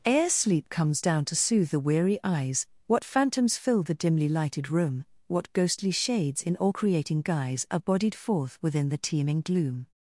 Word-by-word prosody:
Ere 300 +9 +4
sleep 180 - +3
comes 150 -4 0
down 160 -5 +1
to 165 - -3
soothe 205 -6 +3
the 150 - +1
weary 165 +8 +1
eyes, 135 -8 -1 0.2
What 230 - +2
phantoms 260 -3 +2
fill 235 -7 +1
the 170 - -2
dimly 160 -2 +1
lighted 150 -2 -2
room; 155 -6 -1 0.2
What 175 0 -3
ghostly 185 +1 +1
shades 165 - 0
in 175 +1 -2
all 195 +2 +1
creating 165 -6 0
guise 135 -6 -2
Are 175 - 0
bodied 190 +5 0
forth 155 - -3
within 150 -3 0
the 150 - -2
teeming 150 0 -1
gloom. 150 -7 -2
165 Hz, 180 wpm, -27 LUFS, 150-195 Hz, 0.2 s, Ere